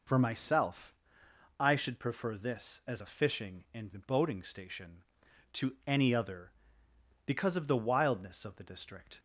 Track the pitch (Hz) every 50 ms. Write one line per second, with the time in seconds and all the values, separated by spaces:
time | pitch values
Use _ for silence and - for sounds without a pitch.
0 | _ - 131 131 127 117 113 - - - 151 156 117 90 90 - - - _ _
1 | _ _ _ _ - - - _ - _ _ - 139 143 147 139 - 139 123 -
2 | - 123 117 - - 117 107 98 98 123 120 - - - - - _ - 120 95
3 | 101 - - - 151 131 - - 113 95 92 90 - _ - 117 107 95 95 98
4 | - - 131 131 160 156 117 95 - - - - 92 90 - - 92 85 85 87
5 | _ _ _ _ _ _ _ - _ _ - - 135 131 - _ _ 143 139 139
6 | 135 123 120 117 107 95 95 90 90 - _ _ _ - _ _ _ _ _ _
7 | _ _ _ _ _ - 139 - - 190 170 180 151 143 139 120 107 113 127 135
8 | 156 143 123 95 92 92 90 - - 104 98 - 95 - 92 - - - 98 92
9 | - - - -